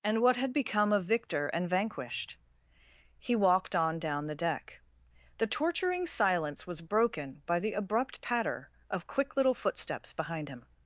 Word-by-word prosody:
And 215 Hz, +2 st, +1 dB
what 250 Hz, 0 st, +7 dB
had 260 Hz, +1 st, -1 dB
become 210 Hz, -7 st, +2 dB
of 205 Hz, -2 st, +3 dB
victor 225 Hz, -7 st, 0 dB
and 175 Hz, +1 st, -1 dB
vanquished? 185 Hz, -, -2 dB, 0.8 s
He 245 Hz, -, 0 dB
walked 190 Hz, -3 st, +3 dB
on 160 Hz, 0 st, +2 dB
down 150 Hz, -2 st, -2 dB
the 150 Hz, 0 st, -6 dB
deck. 165 Hz, -, -3 dB, 0.6 s
The -, -, +2 dB
torturing 350 Hz, -, 0 dB
silence 175 Hz, -, +2 dB
was 175 Hz, -2 st, -6 dB
broken 160 Hz, -, 0 dB
by 170 Hz, +1 st, +1 dB
the 215 Hz, +3 st, -2 dB
abrupt 215 Hz, +5 st, -1 dB
patter 240 Hz, -2 st, -2 dB, 0.2 s
of -, -, -3 dB
quick 275 Hz, 0 st, -2 dB
little 265 Hz, -1 st, +5 dB
footsteps -, -, -1 dB
behind 160 Hz, -3 st, -4 dB
him. 125 Hz, -3 st, -11 dB
205 Hz, 160 wpm, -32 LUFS, 165-235 Hz, 0.8 s, what